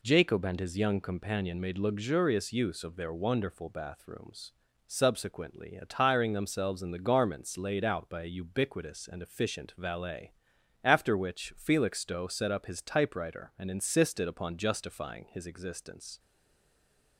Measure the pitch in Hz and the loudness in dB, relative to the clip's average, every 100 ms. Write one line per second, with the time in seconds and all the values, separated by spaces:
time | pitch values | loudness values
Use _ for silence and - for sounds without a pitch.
0 | 113 160 175 104 92 90 92 90 107 101 | 8 8 8 4 2 -2 -2 2 2 2
1 | 92 90 104 107 92 87 92 92 104 104 | 0 -4 -2 -2 0 -2 -2 0 0 0
2 | 110 165 175 107 - 117 110 80 85 85 | 0 2 4 2 2 0 0 -2 -8 -6
3 | 85 82 104 123 95 - 80 80 73 73 | -6 0 2 2 0 -6 -10 -8 -8 -10
4 | - - - - - _ _ _ _ - | -14 -14 -14 -16 -16 _ _ _ _ 2
5 | 131 113 101 - 80 - 76 90 - - | 2 4 -6 -6 -10 -10 -14 -12 -10 2
6 | 131 127 117 104 101 - 98 95 90 87 | 4 6 4 2 -2 0 0 0 -4 -2
7 | 92 127 113 71 - - 98 101 107 90 | 4 6 4 0 -8 -6 -2 0 2 0
8 | - 85 85 90 85 127 135 95 78 73 | -4 -8 -6 -8 -4 -2 -2 -2 -8 -12
9 | - 90 85 - 113 - 71 - 90 87 | -12 -10 -12 -2 -2 -2 -10 -6 -4 -4
10 | 90 71 - _ _ _ _ _ 127 156 | -4 -6 -12 _ _ _ _ _ 4 4
11 | - 101 92 - - - - 156 104 - | 4 0 0 -4 -12 -8 2 4 4 -2
12 | - 87 90 - 104 101 - 87 - 151 | -6 -4 -4 -2 -2 -2 -4 -10 -2 0
13 | 147 90 82 - - - 95 95 - 165 | 2 -2 -6 -8 -14 -8 -6 -4 2 4
14 | 160 - 85 - 85 85 107 110 - - | 4 2 -4 -2 -6 0 0 0 -6 -8
15 | 71 55 - 95 85 87 92 82 - - | -8 -8 -10 -10 -10 -8 -8 -8 -12 -14
16 | - - _ _ _ _ _ _ _ _ | -16 -16 _ _ _ _ _ _ _ _
17 | _ | _